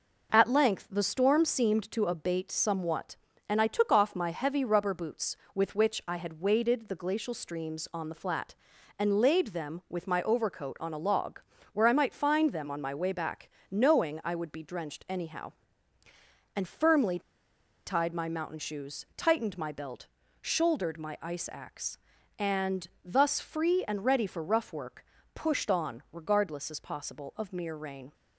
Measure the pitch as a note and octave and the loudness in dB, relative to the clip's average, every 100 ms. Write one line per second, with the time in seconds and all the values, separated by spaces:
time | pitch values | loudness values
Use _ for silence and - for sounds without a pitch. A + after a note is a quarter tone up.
0 | _ _ _ A3 - C4+ C4+ F#3+ - G3 | _ _ _ 4 6 6 4 2 -4 -2
1 | G3 - C4 D4+ E4 - A3+ A3 - A#3 | -2 4 4 6 2 2 2 2 0 -2
2 | F#3 F3 F3+ F3+ F#3 - A3 F#3+ F3 D3+ | 0 0 0 -2 -2 -4 0 0 0 -2
3 | - - _ _ - G#3+ A3 - A#4 A3 | -4 -20 _ _ -2 0 2 2 4 6
4 | G#3 F3+ E3+ E3 C4+ C#4 B3+ G#3 G3+ E3+ | 4 0 -4 0 -2 0 2 2 2 -4
5 | E3 - - - _ - G3 G3 A3 - | -6 -6 -8 -8 _ -2 0 2 2 2
6 | - F3 E3 D#3 F#3+ A3 A#3 A#3+ A3 F3+ | -6 -6 -6 -2 2 2 4 0 -2 -6
7 | F3 G#3 - A#3+ - E3 D#3+ D#3+ - E3 | -2 -2 -4 -8 -6 -6 -4 -6 -8 -8
8 | D#3 D#3+ F#3+ D#3 - - _ - - - | -8 -6 -4 -4 -4 -16 _ -20 -20 -2
9 | G#3 G3+ B3 F4 C4 E3 D3 E3+ _ F3 | 2 4 6 4 2 -4 -6 -8 _ -8
10 | F#3+ F3+ - A#3 G#3+ - C#3 - E3 D#3 | 0 0 2 0 0 -4 -10 -6 -6 -4
11 | F3+ F#3+ - - _ _ - G3 A3+ C4+ | 0 0 -2 -10 _ _ -10 2 4 4
12 | C#4 - C#4+ D4+ D#4 F3 C#3+ C#3+ C#3 C#3+ | 0 0 2 4 2 0 -6 -6 -4 -2
13 | F#3 F3+ D#3+ - - _ _ G3 C4+ D4+ | -2 -2 -4 -6 -18 _ _ 2 6 6
14 | D#3 D#3 E3 F3 E3 D#3+ D#3 F3 D#3 - | 4 -4 -4 -4 -6 -8 -8 -8 -8 -10
15 | - F#3 D#3+ D3+ - _ _ _ _ _ | -6 -4 -4 -8 -12 _ _ _ _ _
16 | - - _ _ _ - F#3 - D#4+ D#4 | -20 -20 _ _ _ -6 -6 2 4 6
17 | G#3 F3 _ _ _ _ _ _ - E3+ | 4 -2 _ _ _ _ _ _ -4 0
18 | E3+ E3+ E3 E3 D#3 D#3 - D3 C#3+ - | 0 -2 -4 -4 -6 -8 -8 -8 -10 -12
19 | - - - D#4+ G#3+ E3+ D#3 D3 C#3 B2 | -14 0 2 2 0 -4 -6 -6 -8 -10
20 | - _ _ _ - - E4+ C#4 F3 E3 | -16 _ _ _ -6 0 2 2 -2 -4
21 | D3+ - E3+ F3 - C#3 C3 - - - | -8 -8 -8 -6 -8 -10 -14 -10 -10 -12
22 | _ _ _ - G3+ G3 F#3+ F#3+ - _ | _ _ _ -4 -2 0 0 -2 -6 _
23 | F3+ G#3+ C#4+ - - D#4 E4+ F4+ - G#3 | 0 2 4 2 -6 0 2 2 0 -2
24 | G#3+ C4 G3+ F3 D#3+ A3 - D3+ B2 - | 2 2 0 -4 0 0 0 -8 -8 -12
25 | _ _ _ - D#4+ - - F3+ D3+ A#2+ | _ _ _ -4 0 0 2 0 0 -8
26 | _ E3+ D#3+ G#3 F#3 D3 - D3+ - D3 | _ -12 0 2 2 -4 -8 -12 -8 -8
27 | - C3+ C#3 - G3+ F3+ E3 D#3 D3 C#3 | -8 -10 -10 -8 -6 -4 -6 -6 -8 -10
28 | C3 _ _ | -14 _ _